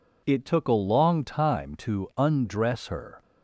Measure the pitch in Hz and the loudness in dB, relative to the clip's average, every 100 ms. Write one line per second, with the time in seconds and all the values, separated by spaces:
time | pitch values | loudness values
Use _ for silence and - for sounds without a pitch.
0 | _ _ - 135 - 165 135 113 98 117 | _ _ -2 -2 0 -2 2 2 4 4
1 | 160 170 135 - 156 104 71 76 - 101 | 4 2 -2 -2 0 0 -6 -10 -4 -4
2 | 95 - 147 147 113 101 113 120 - - | -4 -2 0 2 0 0 0 -2 -6 -8
3 | - - _ _ | -8 -18 _ _